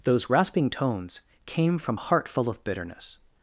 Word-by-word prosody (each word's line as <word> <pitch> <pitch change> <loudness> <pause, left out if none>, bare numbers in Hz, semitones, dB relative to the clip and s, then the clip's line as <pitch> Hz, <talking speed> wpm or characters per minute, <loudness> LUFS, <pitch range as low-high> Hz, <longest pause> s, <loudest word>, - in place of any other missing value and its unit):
Those 125 -2 +3
rasping 185 -6 +4
tones 105 -10 -3 0.2
came 165 +1 +1
from 125 -8 -3
heart 170 +10 +1
full 125 -2 -1
of 115 - -6
bitterness. 90 -4 -7
125 Hz, 160 wpm, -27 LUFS, 105-165 Hz, 0.2 s, rasping